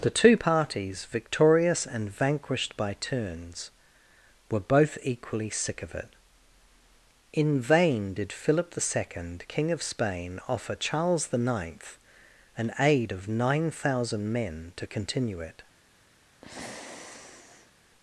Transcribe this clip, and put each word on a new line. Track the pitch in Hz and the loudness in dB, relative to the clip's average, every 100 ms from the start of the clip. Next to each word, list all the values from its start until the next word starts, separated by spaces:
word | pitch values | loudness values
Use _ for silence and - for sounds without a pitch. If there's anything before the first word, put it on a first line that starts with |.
The | 120 | 0
two | - 233 | 8 8
parties, | 226 165 160 147 107 98 95 - | 8 4 2 2 -4 -6 -8 -6
victorious | 117 - - 156 160 170 165 131 | -6 -4 6 8 8 4 0 -2
and | 120 104 | -4 -6
vanquished | 98 135 147 - 131 - - | 0 0 0 -2 -4 -4 -4
by | 104 | -4
turns, | 101 - 131 104 82 85 85 - _ _ _ _ _ _ _ _ | -4 -4 -4 -4 -8 -12 -12 -14 _ _ _ _ _ _ _ _
were | 110 | -4
both | - 139 151 - | 4 4 4 2
equally | 139 123 - 110 107 | -4 -4 -4 -4 -4
sick | - - - | -4 -6 -6
of | 85 | -8
it. | 82 - - _ _ _ _ _ _ _ _ _ _ _ | -10 -12 -18 _ _ _ _ _ _ _ _ _ _ _
In | - 151 143 | 0 2 2
vain | 120 160 175 120 98 | 4 6 6 2 -2
did | 95 101 | -4 -6
Philip | - - 156 170 | -2 2 2 0
the | - | -6
Second., | - 120 101 - 85 87 - | -2 -2 -4 -8 -10 -10 -6
King | - 156 | -2 -2
of | 160 | -2
Spain, | - - 110 90 87 92 - | -4 -4 -4 -4 -8 -10 -6
offer | 120 - | -6 -4
Charles | 107 - 151 175 170 - | -6 -4 -2 0 0 0
the | 123 | 0
Ninth. | 120 113 82 73 - - _ - - - _ | 0 -2 -4 -12 -20 -20 _ -20 -20 -20 _
an | - 113 - | -6 -4 2
aid | 143 143 107 | 4 4 0
of | 95 95 | -6 -4
nine | 110 123 147 160 | 0 2 2 0
thousand | - 147 127 120 110 104 | -2 -2 0 -2 -2 -2
men | 120 104 78 85 | -2 -4 -8 -12
to | - | -12
continue | - 113 101 139 120 90 | -8 -6 -4 -2 -2 -4
it. | 80 - - _ _ _ _ _ _ _ - - - - - - - - - - - - - _ _ _ | -10 -14 -20 _ _ _ _ _ _ _ -18 -14 -14 -14 -16 -16 -18 -18 -20 -20 -20 -20 -20 _ _ _